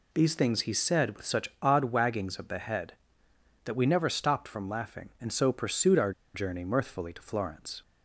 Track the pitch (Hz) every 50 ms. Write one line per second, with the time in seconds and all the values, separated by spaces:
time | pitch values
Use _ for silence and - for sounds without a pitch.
0 | _ _ _ 160 160 156 160 - 143 120 113 101 - 117 104 - - - 175 165
1 | 131 110 104 - - - - 113 - - _ _ - 139 139 147 139 120 117 120
2 | 117 123 113 110 95 95 - - - - - 90 - 113 113 95 85 85 - _
3 | _ _ _ _ _ _ _ _ _ _ _ _ _ 123 110 127 123 135 170 180
4 | 165 127 - - - 147 143 - - - - 110 98 95 107 113 113 - - -
5 | 90 - _ _ 120 113 - - 139 131 123 - - 104 - - - 185 190 156
6 | 110 101 95 _ _ _ - - 101 92 90 87 87 92 113 135 123 - - 95
7 | 85 85 85 - - - - 107 98 80 76 - _ - - - _ _ _ _